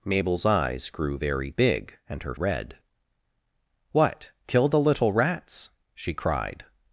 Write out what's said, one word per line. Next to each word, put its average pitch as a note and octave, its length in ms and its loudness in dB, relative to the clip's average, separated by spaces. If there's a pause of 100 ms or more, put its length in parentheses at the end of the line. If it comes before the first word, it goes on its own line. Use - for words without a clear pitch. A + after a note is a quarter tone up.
Mabel's F#2 420 0
eyes C#2+ 440 2
grew C#2+ 280 -4
very C#2 340 -2
big E2+ 460 0 (120)
and A2 140 -8
her B1+ 120 -8
red. D2 440 -4 (1120)
"What, - 400 0 (140)
kill B2 220 4
the D3+ 120 4
little C#3 320 2
rats?" - 580 -2 (240)
she - 200 -6
cried. B1 500 -4 (280)